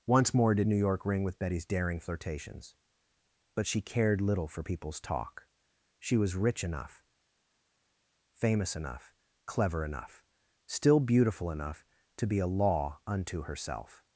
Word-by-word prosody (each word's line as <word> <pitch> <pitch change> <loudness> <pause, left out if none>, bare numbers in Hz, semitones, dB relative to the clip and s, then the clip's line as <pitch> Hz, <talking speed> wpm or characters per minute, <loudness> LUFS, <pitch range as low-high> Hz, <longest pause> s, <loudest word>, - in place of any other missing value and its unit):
Once 130 +2 +6
more 115 -4 +6
did 105 0 +3
New 105 -1 +3
York 95 -2 +1
ring 100 -1 +1
with 95 -1 -4
Betty's 90 -3 -3
daring 90 -3 -1
flirtations. 80 -3 -9 0.8
But 110 -3 -2
she 110 - +1
cared 105 -1 +2
little 100 -5 +1
for 80 +1 -9
people's 80 -2 -7
talk. - - -6 0.5
She 120 - +1
was 100 -4 +1
rich 110 +4 +1
enough, 80 -7 -7 1.3
famous 110 -4 +1
enough, 70 -6 -9 0.3
clever 85 -6 0
enough, 75 -3 -9 0.4
still 150 +1 +6
beautiful 120 - +3
enough 75 0 -7 0.3
to 120 - 0
be 105 -1 +1
a 95 - +1
law 90 -6 +1
unto 100 -3 -4
herself. - - -8
95 Hz, 145 wpm, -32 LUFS, 85-105 Hz, 1.3 s, Once